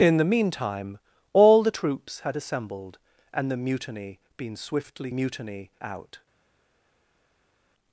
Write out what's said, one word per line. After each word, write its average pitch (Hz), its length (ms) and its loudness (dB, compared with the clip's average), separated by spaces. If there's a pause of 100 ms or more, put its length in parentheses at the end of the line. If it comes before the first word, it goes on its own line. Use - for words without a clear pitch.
In 170 160 6
the 156 80 4
meantime 110 720 -2 (340)
all 214 300 10
the 220 80 0
troops - 540 -4
had 143 160 -4
assembled 101 640 -8 (340)
and 135 180 -2
the 127 60 -2
mutiny 120 640 -6 (160)
been 113 180 -10
swiftly 139 560 -6
mutiny 120 720 -6
out. - 380 -12 (1700)